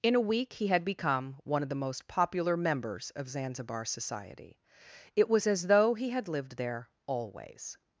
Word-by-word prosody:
In 235 +2 +6
a 245 - +6
week 230 +3 0
he 210 - -2
had 180 -3 +4
become 135 -8 -1
one 145 +1 0
of 145 - -4
the 140 - -3
most 135 -1 -5
popular 175 -1 +1
members 130 - -2
of 140 -2 -8
Zanzibar 130 -4 -6
society. - - -6 0.6
It 425 0 +6
was 220 -2 +5
as 195 -4 +2
though 205 +3 +8
he 250 +2 -3
had 250 -4 -3
lived 140 -6 -5
there 120 -1 -5 0.2
always. 120 -7 -7
150 Hz, 180 wpm, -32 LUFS, 130-205 Hz, 0.6 s, though